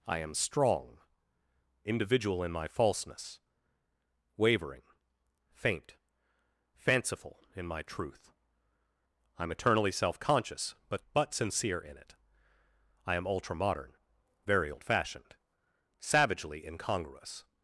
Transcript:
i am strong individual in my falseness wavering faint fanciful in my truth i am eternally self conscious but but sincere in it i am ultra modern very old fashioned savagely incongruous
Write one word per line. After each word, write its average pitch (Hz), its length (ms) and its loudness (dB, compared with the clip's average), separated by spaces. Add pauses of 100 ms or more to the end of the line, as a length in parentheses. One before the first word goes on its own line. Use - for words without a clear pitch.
i 82 100 0
am 78 160 -6
strong 76 640 0 (880)
individual 104 560 0
in 87 100 -2
my 80 160 -4
falseness - 720 -2 (960)
wavering 90 460 2 (720)
faint - 420 -4 (800)
fanciful - 640 -2 (160)
in 90 120 -6
my 80 160 -6
truth - 480 -10 (1040)
i 87 60 -4
am 82 80 -4
eternally 107 400 4
self 92 280 -2
conscious - 540 0 (160)
but 101 140 -6 (100)
but 147 220 0
sincere 98 460 -2
in 73 160 -18
it - 180 -20 (920)
i 87 100 0
am 92 100 -2
ultra 92 300 -2
modern 90 380 -2 (520)
very 90 240 4
old - 160 -12
fashioned - 540 -2 (640)
savagely 87 680 0
incongruous 80 800 -6 (180)